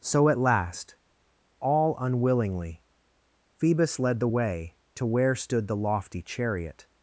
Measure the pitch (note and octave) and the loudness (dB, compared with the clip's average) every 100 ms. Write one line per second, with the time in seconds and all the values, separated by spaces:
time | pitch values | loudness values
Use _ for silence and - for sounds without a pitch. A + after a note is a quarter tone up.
0 | - D3 D3 A#2+ B2+ A2 F2 - - - | 0 4 4 4 4 2 0 -8 -18 -20
1 | _ _ _ _ _ _ B2+ D3+ D#3 - | _ _ _ _ _ _ 0 2 0 -2
2 | B2+ B2 B2+ B2 G#2 F#2 E2+ D#2+ _ _ | -2 0 2 2 0 -2 -6 -12 _ _
3 | _ _ _ _ _ _ E3 E3 D#3+ - | _ _ _ _ _ _ 0 2 0 0
4 | B2+ A#2 A#2+ A#2+ A2+ E2+ E2 _ _ - | 0 0 0 0 0 -4 -8 _ _ -6
5 | A#2+ A#2+ C3 B2+ - A#2+ G#2 G#2 G#2 G#2 | -2 2 2 0 -2 -2 0 -2 0 -2
6 | - F2+ - - A#2+ F#2+ E2 - - _ | -4 -12 -10 -6 -4 -4 -6 -12 -20 _